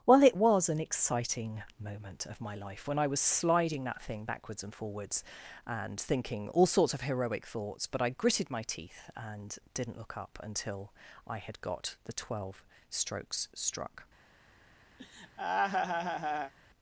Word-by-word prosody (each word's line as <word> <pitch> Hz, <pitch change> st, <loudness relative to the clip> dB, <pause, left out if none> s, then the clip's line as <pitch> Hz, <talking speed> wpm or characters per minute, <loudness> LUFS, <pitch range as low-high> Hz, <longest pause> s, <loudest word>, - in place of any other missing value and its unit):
Well, 260 Hz, +3 st, +12 dB
it 265 Hz, -, +11 dB
was 200 Hz, -3 st, +7 dB
an 160 Hz, -2 st, 0 dB
exciting 120 Hz, -7 st, 0 dB, 0.2 s
moment 100 Hz, -4 st, -8 dB
of -, -, -13 dB
my 105 Hz, -, -7 dB
life 100 Hz, +2 st, -11 dB
when 145 Hz, 0 st, -1 dB
I 150 Hz, -, +4 dB
was 140 Hz, -1 st, +1 dB
sliding 165 Hz, -4 st, +4 dB
that 125 Hz, -, -5 dB
thing 110 Hz, -3 st, -8 dB
backwards 105 Hz, -1 st, -7 dB
and 105 Hz, +2 st, -11 dB
forwards 105 Hz, -3 st, -4 dB, 0.4 s
and 100 Hz, -, -5 dB
thinking 120 Hz, -7 st, -2 dB
all 180 Hz, +2 st, +7 dB
sorts -, -, +5 dB
of 140 Hz, -, -5 dB
heroic 125 Hz, -3 st, -1 dB
thoughts, 105 Hz, -3 st, -5 dB
but 130 Hz, -2 st, -4 dB
I 120 Hz, -, +4 dB
gritted 200 Hz, -, +2 dB
my 115 Hz, -4 st, -3 dB
teeth 110 Hz, -, -8 dB
and 105 Hz, -1 st, -9 dB, 0.2 s
didn't 120 Hz, -3 st, -5 dB
look 115 Hz, -, -12 dB
up -, -, -10 dB
until 105 Hz, -1 st, -6 dB, 0.3 s
I -, -, -6 dB
had -, -, -12 dB
got -, -, -5 dB
the -, -, -9 dB
twelve 95 Hz, -2 st, -7 dB, 0.3 s
strokes -, -, -2 dB
struck. -, -, -3 dB
115 Hz, 150 wpm, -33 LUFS, 105-150 Hz, 0.4 s, Well